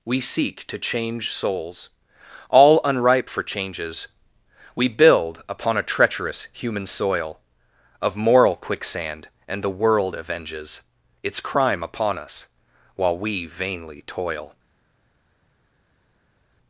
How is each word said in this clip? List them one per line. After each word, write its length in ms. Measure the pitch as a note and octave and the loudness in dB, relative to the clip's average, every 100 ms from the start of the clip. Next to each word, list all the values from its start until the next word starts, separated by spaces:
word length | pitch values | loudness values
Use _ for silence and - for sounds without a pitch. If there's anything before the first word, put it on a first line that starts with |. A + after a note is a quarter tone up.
We 160 | - C3 | -2 -4
seek 460 | - - A#2+ - - | -2 -2 -2 -4 -12
to 120 | G#2 | -8
change 520 | - A#2+ A2+ A#2 G#2+ | -4 -4 -4 -4 -6
souls 580 | - A2 F#2 E2 F2+ - _ _ _ - - - | -2 -2 -2 -6 -12 -18 _ _ _ -20 -20 4
all 320 | B2+ D3 D#3 | 8 10 8
unripe 460 | C#3+ C3 B2 C3 - | 4 2 4 4 0
for 140 | - | -8
changes; 680 | - G#2 F#2+ F#2 E2 E2 - _ _ _ _ _ - | -6 -6 -6 -6 -8 -8 -12 _ _ _ _ _ -14
We 140 | - B2+ | -2 -2
build 560 | A2 D#3+ A#2 E2 E2+ - | 6 8 8 2 -8 -10
upon 300 | G2+ A2+ A2 | -4 0 0
a 60 | |
treacherous 680 | - - B2 - E2+ - - | -2 0 0 0 -6 -6 -10
human 320 | - A#2+ G#2 F#2+ | -8 -6 -6 -6
soil 540 | - G2+ F2+ D#2+ D#2 _ _ _ _ _ _ | -4 -2 -2 -6 -12 _ _ _ _ _ _
Of 160 | G2+ G2+ | -6 -2
moral 400 | A2+ B2+ A2 F2 | 4 6 6 2
quicksand, 720 | - G2+ - - D#2+ D#2 - _ - | -6 -6 -4 -6 -6 -10 -14 _ -10
and 160 | G2+ | -4
the 160 | G2 F#2 | -4 0
world 380 | A2 G#2+ F#2+ | 2 4 0
avenges 680 | E2+ E2 E2+ D#2 D#2 D2+ - _ _ _ _ | -6 -8 -8 -8 -10 -10 -12 _ _ _ _
Its 160 | G2 - | -8 -6
crime 420 | - C#3+ C3 F#2 | -2 0 2 0
upon 380 | E2+ - G#2+ F2+ | -6 -2 -2 -2
us, 260 | D2 - - _ _ _ _ | -8 -14 -14 _ _ _ _
while 220 | - F#2 F2 | -2 0 0
we 300 | G#2+ G2 E2 | -4 -4 -8
vainly 560 | - F#2 F2+ D#2+ D2 | -8 -6 -6 -12 -14
toil. 500 | - - F2 D#2 D2 _ _ _ _ _ _ _ _ _ _ _ _ _ _ _ _ _ _ _ _ _ | -10 -6 -4 -6 -10 _ _ _ _ _ _ _ _ _ _ _ _ _ _ _ _ _ _ _ _ _